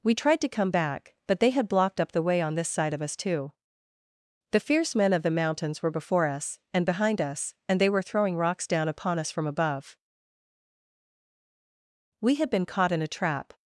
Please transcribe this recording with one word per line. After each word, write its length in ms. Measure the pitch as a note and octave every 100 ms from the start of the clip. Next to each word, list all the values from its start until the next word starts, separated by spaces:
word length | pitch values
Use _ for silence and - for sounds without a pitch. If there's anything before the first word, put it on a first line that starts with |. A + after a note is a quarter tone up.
We 120 | A3
tried 260 | A#3 C#4+ D#4+
to 80 | C#4+
come 220 | - F#3+
back; 420 | F3+ D#3+ C#3 _ _ -
but 140 | F#3+
they 80 | A#3+
had 180 | C4 G#3+
blocked 320 | F#3+ F#3+ -
up 140 | E3
the 80 | E3+
way 180 | E3 F3
on 160 | D#3 D#3
this 140 | E3
side 240 | - D#3
of 80 | D3
us 160 | D3+ -
too. 340 | G3+ D#3+ C#3 _ _ _ _ _ _ _ _ _ _
The 80 | G#3+
fierce 360 | - D4+ D#4+ A3
men 160 | G3
of 120 | F3+
the 80 | E3
mountains 520 | E3 D#3+ D#3 D#3 D#3
were 80 | E3
before 340 | D#3 - F3+ D#3
us 340 | C#3+ - - _
and 120 | F#3 F3+
behind 340 | F3 G#3+ G#3
us, 340 | D3 D3 - _ -
and 140 | F#3
they 80 | G3
were 120 | G3
throwing 360 | F#3 G#3+ G#3 E3+
rocks 280 | E3+ F3+ -
down 220 | E3 D#3
upon 320 | D#3 F#3+ E3+
us 100 | D#3+
from 160 | - D3+
above. 520 | D3 D#3+ C#3 - - _ _ _ _ _ _ _ _ _ _ _ _ _ _ _ _ _ _ _ _ _ _
We 160 | A3 C#4+
had 140 | D#4
been 140 | G3
caught 280 | F3 - F3+
in 100 | E3+
a 60 | D#3
trap. 460 | - F3 C#3+ - - _